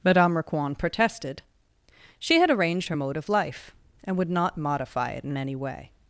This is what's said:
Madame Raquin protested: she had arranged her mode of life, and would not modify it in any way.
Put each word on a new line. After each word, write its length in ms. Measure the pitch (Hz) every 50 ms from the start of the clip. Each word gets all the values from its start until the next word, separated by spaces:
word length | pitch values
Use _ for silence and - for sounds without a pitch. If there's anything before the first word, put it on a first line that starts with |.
| -
Madame 320 | 185 185 180 175 175 170
Raquin 400 | 160 156 - - 151 143 139 143
protested: 640 | - - 170 - - 226 226 - - - 135 139 - _ _ _ _ _ _ _ _ _ _ _ _ - - _ _
she 200 | - - 330 330
had 100 | 359 330
arranged 400 | 277 202 175 165 170 185 180
her 80 | - 165
mode 240 | 147 139 135 139
of 120 | 156 147 -
life, 420 | 202 208 175 139 131 - - - _ _ _ _ _ _ -
and 140 | 196 190
would 120 | 185 185 165
not 280 | 180 175 175 - -
modify 520 | 165 151 143 143 143 127 - - 127 123 -
it 140 | - - -
in 120 | 139 143
any 180 | 135 135 135 135
way. 340 | 131 135 135 127 - - - _ _ _